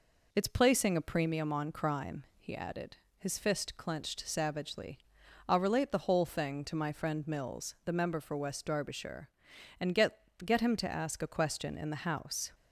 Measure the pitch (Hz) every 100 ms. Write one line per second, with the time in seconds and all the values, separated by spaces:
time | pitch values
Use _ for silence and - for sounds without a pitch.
0 | _ _ _ - - - 247 247 208 170
1 | - 170 165 160 151 147 147 - 156 143
2 | 87 156 - _ - - 87 - - -
3 | _ _ 190 - 214 190 - - - 156
4 | - - - - 156 151 - - - -
5 | _ _ - - - 180 196 247 277 185
6 | - 180 165 - 143 143 147 160 151 147
7 | 160 156 151 147 127 64 - - - 175
8 | 175 165 - 147 143 - - 151 135 -
9 | - 65 - _ - - - - 180 180
10 | 214 - _ _ 175 226 240 220 180 -
11 | 160 - 156 - 156 - 147 151 151 147
12 | 175 147 - - - - _